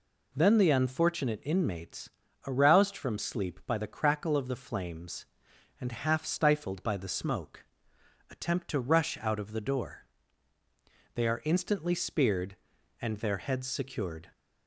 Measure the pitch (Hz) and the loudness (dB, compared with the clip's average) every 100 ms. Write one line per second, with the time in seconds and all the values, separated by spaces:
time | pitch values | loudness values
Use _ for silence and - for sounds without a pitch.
0 | _ _ _ 127 175 226 185 131 127 131 | _ _ _ 2 4 6 6 4 2 2
1 | 170 - 127 107 143 180 139 85 82 - | 2 2 -2 -2 -2 0 0 -2 -8 -14
2 | - _ _ _ - 131 143 175 202 - | -16 _ _ _ -6 4 6 8 4 -2
3 | 131 104 - 117 92 - - 110 104 - | -4 -4 -4 -2 -4 -4 -4 -2 -4 0
4 | 147 151 170 147 127 123 - 104 87 82 | 0 0 0 -2 -2 -6 -4 -4 -4 -8
5 | 90 - - _ _ _ _ _ 123 110 | -10 -12 -14 _ _ _ _ _ -8 -4
6 | 156 156 - - 151 151 104 95 - 98 | -2 -2 -4 2 2 2 -2 -4 -4 -4
7 | 95 - 151 113 80 - _ _ _ _ | -4 -4 -2 -4 -6 -18 _ _ _ _
8 | _ _ _ - - 175 - 143 123 160 | _ _ _ -10 -2 -2 -2 -4 2 2
9 | 156 - 110 104 101 110 104 139 80 - | 2 -4 -2 -2 -4 -6 -2 -4 -4 -12
10 | _ _ _ _ _ _ _ _ _ _ | _ _ _ _ _ _ _ _ _ _
11 | _ - 117 117 156 180 - 202 165 175 | _ -2 0 0 0 0 0 -2 0 -2
12 | - - 123 92 95 - _ _ _ _ | -2 2 2 2 -4 -10 _ _ _ _
13 | 117 104 110 98 - 131 131 - 131 - | -6 -2 -2 -2 -2 -4 -4 -6 -6 -4
14 | 92 80 85 _ _ _ | -4 -6 -12 _ _ _